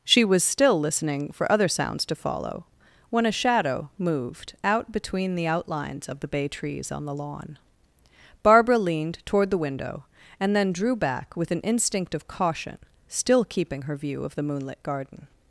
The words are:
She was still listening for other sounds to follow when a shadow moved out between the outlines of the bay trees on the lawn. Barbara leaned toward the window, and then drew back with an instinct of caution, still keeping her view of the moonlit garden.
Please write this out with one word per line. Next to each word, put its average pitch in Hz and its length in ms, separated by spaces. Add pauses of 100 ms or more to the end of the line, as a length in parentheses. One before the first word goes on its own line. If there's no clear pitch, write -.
She 233 220
was 185 180
still 262 360
listening 147 520
for - 200
other 208 160
sounds - 400
to 156 80
follow - 500 (440)
when 233 160
a 220 60
shadow 180 680
moved 151 640
out 214 280
between 190 440
the 170 120
outlines 143 600
of 135 140
the 147 60
bay 143 200
trees 143 460
on 147 120
the 143 80
lawn. 147 440 (840)
Barbara 233 360
leaned 170 480
toward 202 260
the 196 60
window, 135 480 (340)
and 196 160
then 196 160
drew 208 240
back 135 400
with 165 160
an 165 80
instinct 208 560
of - 140
caution, - 480 (320)
still 247 340
keeping 143 400
her 147 140
view 139 260
of 143 120
the 156 80
moonlit 143 380
garden. 139 460 (240)